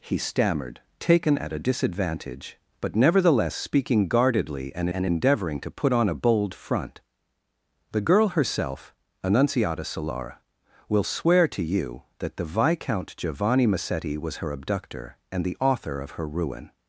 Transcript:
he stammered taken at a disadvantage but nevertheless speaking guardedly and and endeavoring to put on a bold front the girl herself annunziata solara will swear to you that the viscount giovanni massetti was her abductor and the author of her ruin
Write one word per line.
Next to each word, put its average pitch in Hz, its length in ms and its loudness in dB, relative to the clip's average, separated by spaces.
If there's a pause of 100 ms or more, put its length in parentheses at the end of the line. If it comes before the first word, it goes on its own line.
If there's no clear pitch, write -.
he - 160 -4
stammered 76 640 -2 (180)
taken 170 380 4
at - 160 -6
a 78 60 -4
disadvantage 85 960 -4 (240)
but 87 140 -6
nevertheless 139 600 4
speaking 117 540 2
guardedly 87 680 0
and 87 180 -2
and 92 160 -2
endeavoring 87 540 0
to 82 100 -8
put 127 240 -2
on 117 160 2
a 82 60 0
bold 104 400 2
front - 460 -6 (880)
the 110 100 0
girl 190 280 4
herself 87 640 -2 (300)
annunziata 98 600 2
solara 64 540 -6 (500)
will 104 160 4
swear 175 460 4
to - 140 -4
you 78 400 -2 (160)
that 82 180 -6
the 90 80 -2
viscount 110 720 -2
giovanni 107 500 2
massetti 85 500 0
was 76 200 -6
her 78 140 -4
abductor 69 680 -6 (140)
and 90 120 -2
the 90 160 -2
author 123 400 0
of 69 120 -8
her 80 160 -6
ruin 73 440 -4 (180)